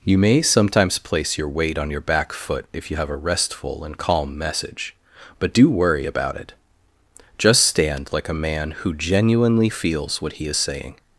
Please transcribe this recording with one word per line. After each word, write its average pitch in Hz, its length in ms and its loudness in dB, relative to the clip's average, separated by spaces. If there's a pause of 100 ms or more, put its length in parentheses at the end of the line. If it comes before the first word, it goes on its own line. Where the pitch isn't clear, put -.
You 95 140 4
may 107 240 4
sometimes 104 580 4
place - 380 -2
your 76 120 -4
weight 78 280 -2
on 73 140 -4
your 71 100 -6
back 76 320 0
foot - 400 -6
if - 160 -10
you 78 80 -4
have 76 120 -4
a 73 60 -4
restful 73 680 -4
and 76 140 -10
calm 71 400 0
message - 580 -6 (460)
but 90 120 -2
do 131 160 8
worry 85 380 2
about 67 300 -4
it: - 180 -14 (840)
just - 260 2
stand 71 480 -2
like 78 160 -4
a 85 60 -6
man 78 460 -4
who 90 140 -4
genuinely 110 760 2
feels 78 520 -2
what 78 140 -6
he 78 140 -8
is 73 100 -4
saying. 69 400 -6 (240)